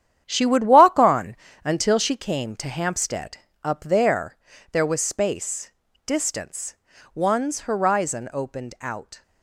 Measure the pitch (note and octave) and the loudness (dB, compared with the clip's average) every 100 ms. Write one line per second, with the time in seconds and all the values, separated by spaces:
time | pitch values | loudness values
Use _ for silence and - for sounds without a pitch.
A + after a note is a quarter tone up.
0 | _ _ - - B3 B3+ A3 C4+ F4+ - | _ _ -8 -2 2 2 6 8 8 8
1 | A3+ C3 G2+ - - - D3 E3 - A3 | 4 4 -4 -14 -20 -8 -4 -2 2 2
2 | - C4 - D3 A#2 G#2+ C#3 D#3 F3 F#3 | 0 -4 -4 -4 -4 -8 -10 -4 -4 -4
3 | - G2+ - - _ _ D3+ D3+ D3+ F#3+ | -6 -6 -8 -18 _ _ -6 -6 0 2
4 | A#3 A#2 D#2+ _ _ - _ E3 D#3 D#3+ | 4 0 -4 _ _ -20 _ -2 0 -2
5 | - - G3+ F2+ - - - _ _ _ | -4 -2 -2 -2 -8 -10 -12 _ _ _
6 | - D4 - - E2+ - - - _ - | -4 -2 -2 -6 -12 -12 -14 -16 _ -20
7 | - - F#3 A3+ C#4 D4 - G#3 F#3 G3+ | -18 -4 -2 0 -2 -6 -6 0 2 0
8 | E3+ A#2 B2+ C#3 C3 C3 B2 - B2+ G#2+ | -2 -6 -8 -8 -8 -10 -12 -12 -10 -10
9 | - - _ _ | -12 -20 _ _